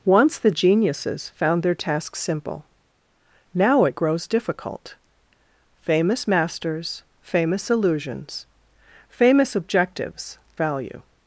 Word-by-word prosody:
Once 205 +11 +5
the 220 - +5
geniuses 185 -2 +1
found 165 +2 +1
their 175 0 +1
task 155 -4 -4
simple. 155 -4 -5 0.9
Now 215 +9 +5
it - - -2
grows 165 +1 -1
difficult. 230 +1 -5 0.9
Famous 170 +10 +1
masters, 165 -3 -2 0.2
famous 180 +4 -1
illusions, 185 -10 -2 0.6
famous 255 0 +4
objectives 185 -1 -2 0.2
value. 150 -5 -4
180 Hz, 95 wpm, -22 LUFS, 160-210 Hz, 0.9 s, Once